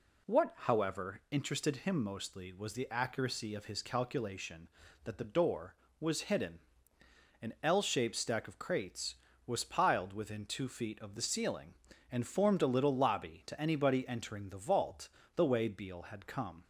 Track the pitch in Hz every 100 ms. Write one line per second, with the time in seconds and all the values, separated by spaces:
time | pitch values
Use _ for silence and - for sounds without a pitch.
0 | _ _ - 247 330 - - 113 98 98
1 | 92 95 _ 147 - 139 156 135 190 175
2 | 101 98 - 95 92 92 110 127 117 117
3 | 127 - 127 - 107 104 - 101 - 120
4 | 123 143 104 98 - 82 82 _ - -
5 | - - 113 165 165 82 87 _ _ _
6 | 156 156 - 202 90 85 _ _ _ _
7 | - - _ _ 113 - 151 196 196 143
8 | 113 - - 113 - - - 127 92 -
9 | - - _ _ - 117 - - 180 120
10 | 95 101 101 104 101 - 131 - 110 -
11 | 107 104 - - 220 87 71 - - -
12 | _ 123 120 - 208 185 143 127 143 131
13 | 131 101 85 85 - - 156 156 139 131
14 | 127 120 - 104 98 95 110 190 80 -
15 | - - - - 165 120 113 98 95 87
16 | - 107 - - 101 82